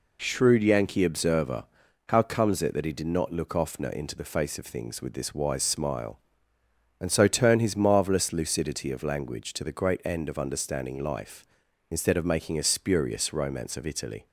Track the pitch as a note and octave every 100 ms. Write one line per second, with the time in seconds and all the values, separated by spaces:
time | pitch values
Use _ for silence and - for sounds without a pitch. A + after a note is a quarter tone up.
0 | _ _ - - B2+ A#2+ G#2 G2+ G2 G2+
1 | F2 D#2 E2+ D#2+ C2+ A#1 - _ _ _
2 | - A2+ A2+ - A2 F2 D#2+ D2+ D#2 C#2
3 | D#2+ F2 - E2+ D#2+ F2 D#2+ - C#2 -
4 | D2 - - E2+ D2 - - B1+ A1+ -
5 | C2 B1+ A#1+ - D2 C2+ - - D2 B1
6 | A1 - _ _ _ _ _ _ _ _
7 | F#2 - G2+ - A#2+ A2+ A2+ G2 G2+ G2+
8 | F#2+ F#2 - E2 D#2 - D2+ C2+ C#2+ C2
9 | D2+ C#2+ B1+ A1+ - - D2 - F#2+ F2+
10 | - E2+ D2+ D2+ C#2+ C#2 - C#2+ B1+ C2+
11 | D2 A#1 G#1 - _ _ _ _ _ E2
12 | - E2+ E2+ E2 - D#2 - - - F2+
13 | B1+ G#1 - D2+ C#2 C2 A1+ - D#2 C#2+
14 | A#1+ G#1+ _